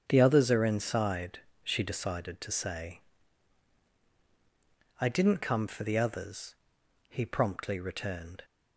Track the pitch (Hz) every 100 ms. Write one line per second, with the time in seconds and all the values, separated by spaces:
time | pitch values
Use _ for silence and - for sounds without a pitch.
0 | - 135 131 147 120 117 110 104 - 117
1 | 104 90 90 - - _ - - 101 -
2 | 98 87 85 85 - - 101 82 85 -
3 | _ _ _ _ _ _ _ _ _ _
4 | _ _ _ _ _ _ _ _ _ _
5 | 127 147 196 196 - 113 107 - 110 107
6 | 117 95 92 92 - _ _ _ _ _
7 | _ - 113 - 113 90 - 95 90 -
8 | 104 90 85 90 - _ _